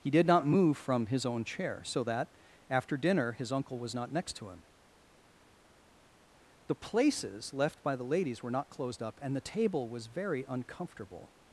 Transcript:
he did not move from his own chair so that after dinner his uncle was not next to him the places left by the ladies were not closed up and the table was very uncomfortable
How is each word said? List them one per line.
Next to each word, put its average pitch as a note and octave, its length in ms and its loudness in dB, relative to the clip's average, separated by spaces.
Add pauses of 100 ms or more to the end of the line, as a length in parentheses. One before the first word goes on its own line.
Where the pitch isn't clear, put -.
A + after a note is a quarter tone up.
he D3 80 -4
did D#3 160 8
not F3 220 6
move D#3+ 300 6
from B2 280 0
his B2+ 220 0
own A#2 160 -2
chair C#3+ 400 -6
so - 200 -2
that A#2 300 -4 (380)
after C3 260 0
dinner C3 360 2
his A2+ 180 -6
uncle C3+ 260 -4
was A#2+ 160 -8
not B2 180 -6
next - 260 -4
to G#2 120 -12
him E2+ 140 -16 (2000)
the D3+ 80 -2
places G3+ 760 0
left C#3+ 320 0
by C#3 120 0
the B2 100 -6
ladies C#3 380 0
were A#2+ 80 -4
not C3 180 -2
closed B2 320 -6
up A2 220 -6
and C3+ 120 -2
the C3+ 60 -2
table F3+ 480 -2
was A#2 180 -8
very C#3+ 400 -4
uncomfortable A#2+ 840 -10 (200)